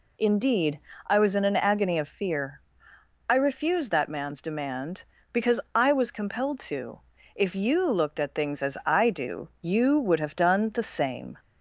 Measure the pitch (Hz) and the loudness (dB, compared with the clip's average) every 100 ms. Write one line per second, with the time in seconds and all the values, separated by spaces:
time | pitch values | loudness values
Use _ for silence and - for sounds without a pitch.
0 | _ - 214 208 262 220 156 151 - - | _ 0 2 4 2 2 2 -2 -14 -18
1 | - 208 208 202 196 202 202 208 190 165 | 0 4 4 4 2 2 2 2 2 0
2 | 151 - 196 151 139 139 _ _ - - | -4 -6 -4 -2 -4 -10 _ _ -20 -20
3 | _ _ - 262 277 - 311 359 247 160 | _ _ 0 2 2 0 -2 -2 0 0
4 | 143 151 143 147 165 151 139 127 143 185 | 0 -4 -6 -6 -6 -6 -4 -4 -6 -10
5 | - _ _ 240 240 233 - 226 262 285 | -14 _ _ -2 0 -2 -2 0 2 2
6 | 240 - 208 240 269 269 - 139 117 - | 0 -2 -6 -4 -4 -4 -6 -6 -6 -12
7 | _ _ - - 190 190 208 330 370 190 | _ _ -20 -4 -2 0 0 2 2 2
8 | 151 - 143 - 147 143 139 - - 165 | 0 -2 -4 -2 -2 -2 -4 -4 0 2
9 | 233 170 127 87 - _ 165 208 254 294 | 2 0 -6 -6 -10 _ -2 2 4 2
10 | 220 160 151 - 175 190 220 - - - | 2 0 0 2 4 4 0 -2 -4 -2
11 | 135 123 127 - _ _ | -2 -4 -12 -16 _ _